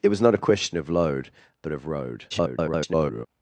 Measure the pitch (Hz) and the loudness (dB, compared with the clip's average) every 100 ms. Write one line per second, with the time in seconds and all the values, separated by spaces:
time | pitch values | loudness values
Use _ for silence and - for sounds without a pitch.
0 | 101 101 117 101 - 101 - 85 73 85 | 2 4 4 4 2 0 0 -6 -2 0
1 | 82 69 65 _ _ _ 80 73 71 76 | 2 -2 -6 _ _ _ -10 -8 -6 -6
2 | 62 57 - - 82 62 80 80 73 78 | -6 -10 -8 -2 -2 0 -2 -2 0 0
3 | 73 55 58 _ | 0 -4 -14 _